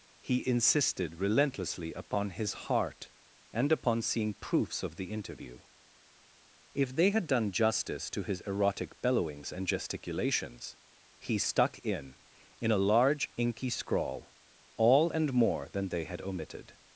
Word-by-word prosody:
He 125 Hz, 0 st, -1 dB
insisted 120 Hz, -, +3 dB
relentlessly 100 Hz, -, 0 dB
upon 100 Hz, -1 st, -3 dB
his 105 Hz, +3 st, -3 dB
heart, -, -, -2 dB, 0.4 s
and 135 Hz, +7 st, 0 dB
upon 115 Hz, -7 st, +2 dB
seeing 110 Hz, -2 st, 0 dB
proofs -, -, -1 dB
of -, -, -5 dB
the 95 Hz, +1 st, -7 dB
interview. 95 Hz, -, -8 dB, 1.1 s
If 135 Hz, -2 st, -1 dB
they 175 Hz, +6 st, +6 dB
had 205 Hz, -4 st, 0 dB
done 120 Hz, -7 st, +2 dB
justice 110 Hz, +3 st, 0 dB
to -, -, -3 dB
his 95 Hz, -3 st, -4 dB
erotic 100 Hz, 0 st, -2 dB
bellowings 80 Hz, -, 0 dB
and 95 Hz, +1 st, -5 dB
gesticulations, -, -, -2 dB, 0.4 s
he -, -, -1 dB
stuck -, -, +2 dB
in, 65 Hz, -2 st, -4 dB, 0.4 s
in 115 Hz, -1 st, +1 dB
a 110 Hz, -, +4 dB
large 120 Hz, +9 st, +4 dB
inky 120 Hz, +1 st, -1 dB
scrawl, -, -, -2 dB, 0.5 s
all 130 Hz, +9 st, +6 dB
and 155 Hz, -4 st, 0 dB
more 120 Hz, -2 st, +2 dB
than 100 Hz, -1 st, -3 dB
they 85 Hz, -2 st, -3 dB
had 90 Hz, +1 st, -7 dB
omitted. 95 Hz, -5 st, -8 dB
110 Hz, 140 wpm, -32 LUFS, 95-125 Hz, 1.1 s, they